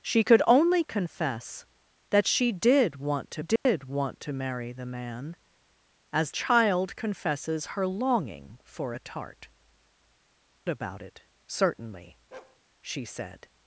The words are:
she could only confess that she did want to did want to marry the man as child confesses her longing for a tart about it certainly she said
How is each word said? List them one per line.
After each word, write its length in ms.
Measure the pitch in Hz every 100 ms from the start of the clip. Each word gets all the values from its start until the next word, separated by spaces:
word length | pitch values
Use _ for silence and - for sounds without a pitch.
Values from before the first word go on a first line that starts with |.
she 220 | - 233
could 180 | 214 226 -
only 360 | 254 339 359
confess 800 | 320 214 175 - 151 117 - - - _ _ _ _
that 160 | 202
she 260 | - - 247
did 440 | 185 226 277 233
want 340 | 135 143 143 -
to 120 | -
did 460 | 165 220 269 170
want 360 | 127 139 139 -
to 120 | -
marry 400 | 135 131 127 120
the 140 | 123 123
man 500 | 123 120 117 143 170 _ _ _ _ _ _ _
as 200 | 151 156
child 680 | - - 240 220 180 185 -
confesses 720 | 220 196 175 147 - 160 -
her 200 | - 185
longing 720 | 190 262 240 127 71 69 117
for 300 | _ - 131
a 60 | 120
tart 500 | - - 82 - - _ _ _ _ _ _ _ _ _ _ _ -
about 340 | 139 101 98
it 180 | 95 - _ _
certainly 720 | - - 190 - 113 95 90 - _ - - _ _ _
she 240 | - 143
said 420 | 117 - 92 92 - _